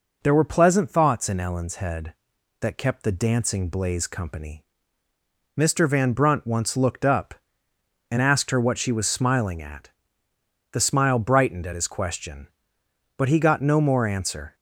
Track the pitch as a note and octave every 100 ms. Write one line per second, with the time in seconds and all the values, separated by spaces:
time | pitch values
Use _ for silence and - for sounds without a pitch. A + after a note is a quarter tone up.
0 | _ _ C#3+ D3 D3 - F3 F#3 D#3 E3
1 | D3+ A#2 - F#2+ F2+ F2 E2+ - F2+ E2
2 | D#2+ - _ _ _ _ A2+ - C3 -
3 | A2+ F2+ A2+ A#2 - G2 F2+ F#2+ F#2 F2
4 | - - F2 D#2 D2+ D2+ _ _ _ _
5 | _ _ _ _ _ - D#3+ - D#3+ C#3
6 | C3 A#2+ D3+ C#3+ - A2+ A2 C3 B2+ -
7 | C#3 A#2+ - - _ _ _ _ _ _
8 | _ A#2 C3+ C#3 - C3 A#2+ A#2 - A2
9 | G2+ - B2+ C3 G#2 E2+ D2 D2 - _
10 | _ _ _ _ _ _ _ B2 - C#3
11 | C3+ B2+ A2 C3 C3+ F2 F2 E2+ - -
12 | F2+ - - C#2+ C#2 _ _ _ _ _
13 | _ - C3 D#3+ D#3 D#3 C#3+ D3+ D3 C3
14 | A2 G2 F#2 D#2 C#2+ _